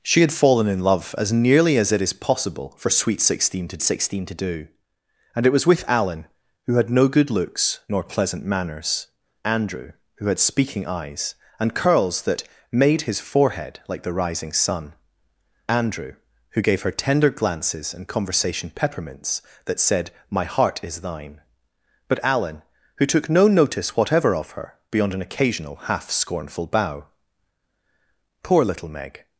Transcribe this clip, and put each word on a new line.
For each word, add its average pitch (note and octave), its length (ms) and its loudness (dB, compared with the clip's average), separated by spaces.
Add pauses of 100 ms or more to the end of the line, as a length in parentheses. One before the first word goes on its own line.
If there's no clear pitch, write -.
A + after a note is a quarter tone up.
She - 180 4
had D#3 120 4
fallen B2 340 4
in F#2+ 140 0
love F#2 360 2
as G#2+ 140 -2
nearly C3 460 4
as G#2 140 2
it G#2 100 2
is F#2+ 120 -2
possible D#2 640 -4
for - 120 -2
sweet - 320 0
sixteen - 460 0
to E2+ 140 -12
sixteen - 440 -2
to E2+ 100 -12
do; E2 340 -6 (680)
and A#2+ 100 0
it C3 60 8
was C#3+ 160 2
with F3 200 4
Alan, F#2 380 0 (400)
who B2 100 0
had A#2 140 2
no B2+ 180 6
good C#3+ 220 4
looks - 580 -2
nor G2 160 -2
pleasant F2+ 420 -4
manners F2+ 600 -4 (380)
Andrew, F#2+ 460 -4 (280)
who G#2 80 -4
had F#2+ 120 0
speaking - 480 -2
eyes, D#2 480 -8 (240)
and A2+ 160 0
curls A#2 460 2
that - 220 -2 (280)
"made C#3+ 300 4
his - 180 -4
forehead A#2+ 680 0
like F2+ 160 -6
the F2+ 100 -4
rising E2+ 400 -4
sun"; D#2+ 400 -2 (760)
Andrew, A2 460 -2 (380)
who G#2+ 120 0
gave G2 160 2
her F#2+ 100 0
tender C#3+ 380 2
glances E2+ 640 -4
and F2+ 140 -12
conversation F2+ 640 -4
peppermints - 720 -6 (220)
that F2+ 140 -4
said F2+ 300 0 (220)
"My F#2 140 0
heart - 380 0
is E2+ 180 -10
thine," D2+ 400 -10 (680)
but C3 160 0
Alan, G2+ 400 -2 (320)
who C#3 100 2
took D#3 240 0
no F#3 180 6
notice E3 480 2
whatever C3+ 380 2
of D#2 240 -4
her - 160 -12 (160)
beyond G#2 240 0
an F#2+ 80 -4
occasional F2 640 -2
half - 260 -4
scornful E2 560 -4
bow. D#2 400 -2 (1400)
Poor E3 240 4
little E2+ 240 -4
Meg! C#2+ 360 -12 (140)